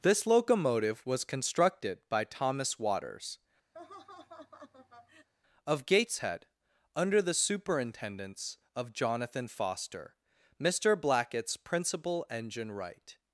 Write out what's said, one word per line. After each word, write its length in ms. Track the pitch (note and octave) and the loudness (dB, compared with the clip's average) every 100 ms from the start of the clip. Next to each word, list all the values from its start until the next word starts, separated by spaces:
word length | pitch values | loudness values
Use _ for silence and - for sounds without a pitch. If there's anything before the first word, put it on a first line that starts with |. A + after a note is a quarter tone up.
This 220 | F3 G#3 | 4 4
locomotive 800 | A3 A#3 A#3 A3+ D3 A#2 G#2+ A2+ | 6 4 6 4 4 2 0 -2
was 180 | - B2+ | -2 -2
constructed 760 | - C3+ B2 - F3+ - G2+ F2+ _ | -2 -2 0 4 4 4 -6 -6 _
by 140 | A2 | -2
Thomas 560 | G#2+ - C3 C3+ C3+ - | -2 -2 -2 0 -4 -2
Waters, 580 | G#2+ G2 A#1+ G1+ - - _ _ _ D#4+ F4 G4 F#4 F#4 - E4 D4+ - C#4+ C4 C4 A#3+ _ - _ _ _ _ - | 0 0 -4 -10 -12 -14 _ _ _ -20 -18 -18 -18 -20 -18 -20 -20 -20 -20 -20 -20 -20 _ -20 _ _ _ _ -2
of 180 | D3 | -2
Gateshead, 640 | B2+ F#3+ A#3 - G#2+ F2 _ _ _ _ _ | 4 4 4 -4 -4 -6 _ _ _ _ _
under 260 | - F#3 G#3 | -2 2 4
the 140 | F3+ | 2
superintendence 1200 | E3 - G3+ - D#3 A#2+ A2 G#2+ G2 G2 G2 - - _ | 0 2 0 0 0 -2 -6 -8 -8 -10 -10 -12 -12 _
of 200 | B2+ A#2+ | -8 -8
Jonathan 520 | G#2+ A#2+ A#2 A#2+ C3+ A#2+ | -2 0 0 -2 -6 -8
Foster, 680 | - G2 F#2 - F#2 D2+ _ _ _ _ _ | -2 -2 -2 -8 -10 -14 _ _ _ _ _
Mister 360 | D#3 F#3 G#3+ | 0 2 2
Blackett's 640 | G#3 D3 B2+ A#2+ A#2 A2+ - | 2 4 2 2 -4 -4 -10
principal 680 | - E3+ F3 F3 F3 F3 - | -2 -2 -2 -4 -2 -4 -4
engine 400 | A#2 A2+ A#2 A2 | -6 -6 -6 -6
wright. 480 | G2+ F2+ - - - _ | -6 -8 -10 -20 -20 _